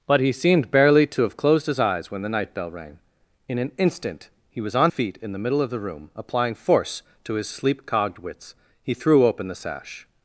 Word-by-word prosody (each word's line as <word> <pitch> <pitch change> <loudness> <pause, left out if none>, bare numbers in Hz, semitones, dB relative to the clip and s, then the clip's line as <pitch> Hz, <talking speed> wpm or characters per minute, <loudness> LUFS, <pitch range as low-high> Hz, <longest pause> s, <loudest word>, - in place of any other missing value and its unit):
But 145 0 +5
he 135 +1 +2
seemed 145 +2 +2
barely 145 +2 +7
to 140 - -3
have - - -1
closed 155 +1 +3
his 145 -3 -2
eyes 85 -8 0
when 100 -1 -7
the 105 - -5
night 105 -3 -3
bell 85 - -7
rang. 80 -4 -15 0.5
In 125 - -4
an 125 +3 -3
instant 180 -3 -2 0.2
he - - -9
was 105 +2 -7
on 165 +6 +5
feet 125 - -3
in 110 -3 -8
the 95 - -8
middle 125 +7 0
of 135 - -3
the 120 -2 -5
room, 75 -7 -10
applying 120 +1 -2
force - - 0 0.2
to - - -6
his 105 -1 -4
sleep 135 +1 -3
cogged - - -1
wits. - - -14 0.3
He 125 - -3
threw 145 -1 +5
open 105 -5 0
the 90 - -8
sash. - - -11
125 Hz, 230 wpm, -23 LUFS, 105-140 Hz, 0.5 s, barely